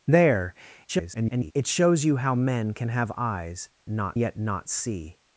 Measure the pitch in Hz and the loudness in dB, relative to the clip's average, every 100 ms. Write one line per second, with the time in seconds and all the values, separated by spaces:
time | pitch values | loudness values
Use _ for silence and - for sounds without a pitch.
0 | - 165 165 107 90 - - - - - | 6 6 6 4 -2 -8 -20 -20 -4 -4
1 | 85 113 113 123 123 143 127 - 175 170 | -4 -2 -2 -2 -2 -4 -2 2 4 4
2 | 156 139 135 123 131 123 110 107 117 120 | 2 2 0 0 0 0 -2 -4 -4 -2
3 | 113 - 120 95 85 92 - _ - 107 | -4 -2 -4 -4 -6 -12 -14 _ -6 -4
4 | 98 117 113 - 107 95 - - 123 95 | -2 0 -2 -2 -4 -4 -4 -6 -6 -6
5 | 80 - _ | -10 -16 _